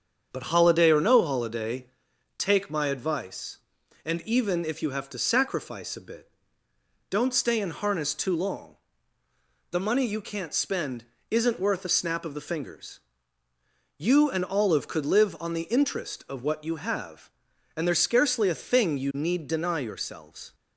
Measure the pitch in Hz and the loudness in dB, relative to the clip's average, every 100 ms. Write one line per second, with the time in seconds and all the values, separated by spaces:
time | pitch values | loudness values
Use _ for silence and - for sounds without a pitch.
0 | _ _ _ 131 - 170 170 165 165 151 | _ _ _ -10 2 6 6 8 6 6
1 | 180 247 160 131 117 113 110 127 - _ | 6 4 4 -2 -2 -2 -4 -4 -8 _
2 | _ _ _ - - 202 - 151 147 135 | _ _ _ -6 2 2 2 -2 -2 -2
3 | 135 143 95 - - - _ _ _ _ | -2 -4 -6 -12 -14 -16 _ _ _ _
4 | 156 170 214 240 208 175 160 151 151 135 | -6 -4 0 0 2 0 -2 -2 -2 -4
5 | - 123 - 240 262 160 - 107 92 - | -6 -6 0 0 0 -4 -6 -10 -10 -12
6 | 95 82 _ _ _ _ _ _ _ _ | -12 -16 _ _ _ _ _ _ _ _
7 | _ 196 254 - 233 233 190 147 208 190 | _ 0 0 0 0 0 -2 -2 -2 -2
8 | 147 - - 165 196 131 80 - _ _ | -4 -4 -2 -2 -2 -6 -12 -20 _ _
9 | _ _ _ _ _ _ _ 180 196 254 | _ _ _ _ _ _ _ -4 0 0
10 | 240 214 - 208 160 - - 190 147 123 | 0 -2 -6 -8 -4 -6 -2 -2 -2 -6
11 | - _ _ 226 226 202 196 190 - - | -12 _ _ 2 2 0 0 0 0 -2
12 | 170 165 165 143 - 165 101 78 - - | 0 -4 -4 -8 -6 -6 -6 -12 -18 -20
13 | _ _ _ _ _ _ _ _ _ _ | _ _ _ _ _ _ _ _ _ _
14 | 170 285 302 185 180 196 208 156 - 165 | 4 4 4 0 0 2 4 2 2 -4
15 | 143 196 208 160 170 165 165 240 285 135 | 2 4 4 0 -4 -4 0 2 2 -2
16 | 90 - - 135 131 151 151 160 190 175 | -8 -12 -10 -4 -2 -2 -4 -6 -4 -4
17 | 87 78 - _ _ _ _ - 175 165 | -6 -14 -20 _ _ _ _ -2 0 0
18 | - 233 277 - 196 156 - 254 196 143 | 2 4 2 2 0 0 0 2 2 0
19 | 135 139 160 175 139 160 175 165 117 95 | -2 -2 0 -2 -2 -2 -2 -2 -4 -6
20 | - 87 78 - - _ _ | -10 -10 -16 -18 -20 _ _